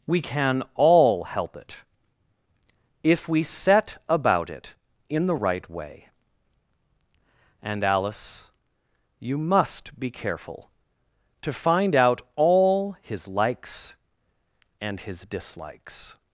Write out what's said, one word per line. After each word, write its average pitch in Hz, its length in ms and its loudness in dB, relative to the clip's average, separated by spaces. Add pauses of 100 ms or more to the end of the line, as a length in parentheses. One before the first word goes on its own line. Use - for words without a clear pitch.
"We 170 140 2
can 131 420 0 (120)
all 135 500 6
help 90 300 -6
it, - 280 -18 (1200)
if 160 240 2
we 160 160 0
set - 640 2
about 107 400 2
it - 260 -14 (340)
in 156 180 0
the 180 80 0
right 92 360 -2
way. 80 380 -12 (1500)
And 104 220 -4
Alice, 98 640 -2 (680)
you 123 180 -6
must 165 640 -2
be 127 100 -6
careful - 600 -10 (720)
to 147 100 -6
find 175 420 2
out 123 280 4 (140)
all 190 680 2
his 101 260 -10
likes 104 680 -4 (840)
and 104 200 -6
his 92 260 -12
dislikes. - 920 -14 (180)